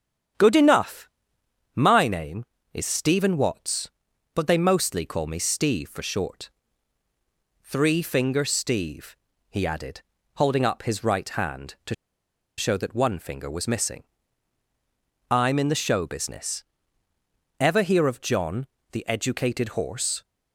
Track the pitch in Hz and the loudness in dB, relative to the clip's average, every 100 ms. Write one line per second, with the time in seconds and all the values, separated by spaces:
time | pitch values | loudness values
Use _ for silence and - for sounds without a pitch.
0 | _ _ _ _ 214 302 294 240 - - | _ _ _ _ 6 8 8 6 2 -12
1 | - _ _ _ _ _ _ - 165 226 | -20 _ _ _ _ _ _ 2 6 6
2 | 139 90 76 92 127 _ _ - - - | 4 -2 -4 -10 -12 _ _ -8 -6 -2
3 | 151 190 196 165 107 - - - - _ | 2 2 2 2 0 -2 -8 -8 -8 _
4 | _ _ _ - 160 170 180 190 - 92 | _ _ _ -4 2 2 4 2 0 -4
5 | 78 - 78 82 - - 151 98 71 - | -4 -6 -4 -4 -4 -2 -2 -2 -6 -10
6 | - 104 90 - - _ _ _ _ _ | -6 -4 -6 -8 -20 _ _ _ _ _
7 | _ _ _ _ _ _ - 135 156 165 | _ _ _ _ _ _ -8 0 2 2
8 | 160 135 127 135 143 - - 117 82 71 | 0 0 2 0 0 -2 0 -2 -2 -8
9 | - - _ _ _ 101 87 78 65 - | -18 -20 _ _ _ -2 -2 -4 -8 -14
10 | _ _ _ - 143 135 123 - - 104 | _ _ _ -2 0 2 0 -2 -4 -2
11 | 110 95 - - 87 65 67 - - 110 | 0 0 -2 -4 -4 -6 -14 -16 -10 -10
12 | _ _ _ _ _ - - 98 98 110 | _ _ _ _ _ -6 -2 -2 -2 -2
13 | 127 90 - 67 71 80 117 117 - 64 | -2 -2 -8 -10 -8 -6 -4 -2 -4 -8
14 | _ _ _ _ _ _ _ _ _ _ | _ _ _ _ _ _ _ _ _ _
15 | _ _ _ 123 123 143 143 156 - 107 | _ _ _ 2 2 2 2 0 0 0
16 | 80 71 - - - - _ _ _ _ | 0 -6 -8 -8 -10 -10 _ _ _ _
17 | _ _ _ _ _ _ 143 190 180 185 | _ _ _ _ _ _ 2 2 2 4
18 | 147 120 - 113 82 101 135 _ _ 117 | 2 0 -2 0 0 -4 -8 _ _ -8
19 | - 110 131 120 127 117 117 - 73 113 | -4 -2 -2 -2 -2 -2 -4 -4 -6 -6
20 | - - _ _ _ | -6 -6 _ _ _